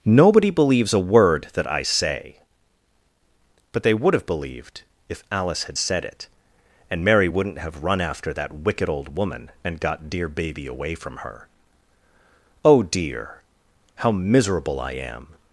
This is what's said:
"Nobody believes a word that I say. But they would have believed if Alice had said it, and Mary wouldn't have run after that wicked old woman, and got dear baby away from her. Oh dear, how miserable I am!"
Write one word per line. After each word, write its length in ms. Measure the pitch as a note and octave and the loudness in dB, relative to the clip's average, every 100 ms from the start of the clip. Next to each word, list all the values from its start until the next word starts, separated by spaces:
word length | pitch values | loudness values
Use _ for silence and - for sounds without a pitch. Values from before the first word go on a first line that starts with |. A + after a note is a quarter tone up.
"Nobody 460 | G#2+ A#2 F#3 G#3+ G#3 | 6 8 8 6 4
believes 440 | E3+ C#3+ B2 G#2 | 2 4 4 4
a 60 | G#2 | 0
word 480 | F2+ A2+ F#2+ D#2 - | 4 6 6 2 -2
that 160 | - C#2+ | -6 -4
I 140 | D2 | -4
say. 540 | C#2 - D#2+ C2 B1+ _ _ _ _ _ _ _ _ _ _ _ _ _ _ | -2 -2 -2 -4 -10 _ _ _ _ _ _ _ _ _ _ _ _ _ _
But 120 | A#2 | -2
they 100 | A2+ | 0
would 200 | A2 E3 | 2 0
have 120 | D3+ | -2
believed 560 | - E2 C#2 B1+ - - _ _ _ | -4 -6 -6 -12 -18 -20 _ _ _
if 140 | - _ | -14 _
Alice 340 | G2 F2+ D#2+ | -6 -4 -6
had 120 | - | -8
said 300 | - - F2+ | -8 -4 -4
it, 220 | - _ - _ _ _ _ _ _ | -6 _ -20 _ _ _ _ _ _
and 140 | E2+ | -2
Mary 240 | F#2+ G#2+ F2+ | 2 4 2
wouldn't 320 | F2 G2 D2 | 0 -4 -6
have 240 | D#2+ D2 | -12 -6
run 180 | E2 F#2+ | -4 -2
after 320 | E2+ C#2+ D#2+ | -2 -6 -8
that 200 | D2 C#2+ | -6 -8
wicked 360 | D2+ E2 - F2 | -4 -4 -2 -4
old 280 | D2 C#2+ D2 | -4 -6 -6
woman, 340 | G2+ B1 A#1 _ | -6 -6 -16 _
and 140 | F2 E2 | -10 -6
got 300 | D#2+ D2+ D#2 | -6 -6 -8
dear 200 | F2+ E2 | -6 -4
baby 380 | D2+ E2 D2 C2+ | -4 -6 -8 -12
away 280 | B1+ C#2+ | -8 -8
from 220 | E2 - B1+ | -8 -10 -12
her. 320 | A#1+ G#1+ - _ _ _ _ _ _ _ _ _ _ _ | -14 -14 -20 _ _ _ _ _ _ _ _ _ _ _
Oh 200 | D3+ C#3 | 6 6
dear, 580 | F#2 F#2 D#2 A#1+ A1 - _ _ _ _ _ - | 4 -2 -2 -6 -12 -16 _ _ _ _ _ -4
how 140 | A#2 | -2
miserable 720 | G2 F#2 B2+ G#2 F2 C#2+ C2+ | 0 4 4 4 -2 -2 -4
I 120 | B1+ | -6
am!" 360 | C2 B1+ A#1+ C#2 - _ | -8 -10 -12 -16 -20 _